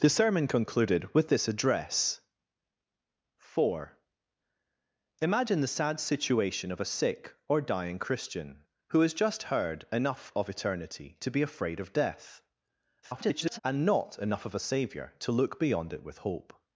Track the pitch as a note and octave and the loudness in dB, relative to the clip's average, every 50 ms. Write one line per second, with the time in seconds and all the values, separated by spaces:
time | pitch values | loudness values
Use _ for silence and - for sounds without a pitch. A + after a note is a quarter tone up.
0 | - D3 - - A3 A3+ G3+ E3+ D3+ C3+ - B2 A2 - - A#2+ A#2 F#2+ F#2 E2+ | 6 6 6 6 4 4 4 2 2 2 2 2 0 2 2 2 4 4 4 2
1 | F2+ - - D3+ D#3 - C#3+ A#2 - - G#2+ G#2+ - C3+ A2+ E2+ D2+ - - - | 2 2 2 2 4 4 2 2 2 -2 -2 0 2 2 2 0 -2 -4 -4 -2
2 | - - - - _ _ _ _ _ _ _ _ _ _ _ _ _ _ _ _ | -2 -2 -4 -6 _ _ _ _ _ _ _ _ _ _ _ _ _ _ _ _
3 | _ _ _ _ _ _ _ _ _ - - E3 D3+ A2+ F2+ D#2 D2 - - _ | _ _ _ _ _ _ _ _ _ -6 0 2 2 2 2 -2 -6 -10 -14 _
4 | _ _ _ _ _ _ _ _ _ _ _ _ _ _ _ _ _ _ _ _ | _ _ _ _ _ _ _ _ _ _ _ _ _ _ _ _ _ _ _ _
5 | _ _ _ _ D#3 E3+ G3+ A#3+ B3+ A3 G3+ D#3+ C#3 B2+ - - D3+ D3+ D#3 D#3 | _ _ _ _ 0 0 2 0 2 2 2 2 2 0 0 -2 -2 -2 -2 -4
6 | - - D3+ C#3 - - C3 A2 G2+ F#2+ - - - F2+ F2+ E2+ G2 - - - | -2 -2 -2 -2 2 2 4 4 4 2 -2 -4 -6 -6 -4 -4 -4 -6 -2 0
7 | D3+ A2+ F2 - - - - _ _ - D3 D3+ C#3 - G#2+ F#2 F2+ F2 F2 F2+ | 0 0 0 -2 -10 -20 -20 _ _ 0 0 0 2 0 -2 -2 -2 -4 -4 -6
8 | - - C3+ A#2+ - - - F2+ D#2 C#2+ C#2 - _ _ _ _ _ _ - D#3+ | -4 -4 -4 -4 -4 -8 -8 -8 -8 -8 -14 -20 _ _ _ _ _ _ 4 4
9 | E3 D#3+ D#3+ - G#3+ A3 G#3 - - - C3+ A#2+ F#2+ E2 D#2+ D#2+ - _ A2+ A#2+ | 4 4 2 0 0 0 0 -4 -4 -2 0 0 0 0 -4 -6 -6 _ 0 0
10 | C3 C#3 B2+ - - - _ G2+ G2 - F#2+ - - - F#2+ F2 E2 - - - | 0 0 -2 -4 -12 -4 _ -2 -2 -2 -4 -2 -2 -2 -2 -2 -6 -10 -12 -14
11 | C#2+ C#2+ - _ - C3 A#2+ C#3 D3+ C#3+ - - F#2+ E2+ E2+ F2+ F#2+ - _ D3+ | -14 -16 -14 _ -6 -2 0 0 -2 -2 -2 -4 -4 -4 -2 -6 -8 -2 _ 0
12 | C#3 G2 D2+ - - - - - _ _ _ _ _ _ _ _ _ _ _ _ | 0 0 -2 -8 -18 -20 -20 -20 _ _ _ _ _ _ _ _ _ _ _ _
13 | _ - C3 - - A3 - - D#3 E3 - - - C3 C3+ C#3 D3+ G3+ G3+ B2 | _ -12 -12 -2 -2 -2 0 0 -2 -4 -4 -2 -4 -2 0 2 2 4 4 2
14 | - - - - G#2 G#2 G#2 G2 - G#2+ F2+ G2 - - C3+ C3+ C3 - - D2 | 0 -2 -8 -4 -2 -2 -2 -2 -4 -6 -6 -6 -4 -2 -2 -2 -2 -2 -6 -10
15 | C2 C2+ _ _ - - A#2+ A#2 C3+ C#3 - - D#3+ D3 A2 E2+ E2 E2 D2+ - | -10 -10 _ _ -2 0 2 2 2 0 0 -2 0 0 0 0 -2 -4 -8 -8
16 | C2 D2 - - - G#2+ F2+ - - - - _ _ _ _ | -10 -12 -14 -6 -4 -4 -4 -4 -8 -14 -20 _ _ _ _